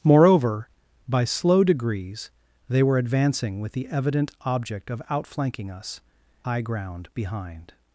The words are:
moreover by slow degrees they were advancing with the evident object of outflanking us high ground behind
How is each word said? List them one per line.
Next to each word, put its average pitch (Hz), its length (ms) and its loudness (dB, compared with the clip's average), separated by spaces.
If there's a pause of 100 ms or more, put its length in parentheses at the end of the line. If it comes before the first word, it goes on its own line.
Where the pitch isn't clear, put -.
moreover 147 640 6 (400)
by 123 160 2
slow 185 400 2
degrees 113 680 -2 (380)
they 127 140 2
were 135 160 2
advancing 127 600 -2
with 107 140 -8
the 131 160 -8
evident 143 420 -2 (140)
object 120 460 -6
of 117 180 -8
outflanking 139 600 -6
us 95 300 -14 (440)
high 120 200 -4
ground 98 520 -8
behind 92 600 -8 (200)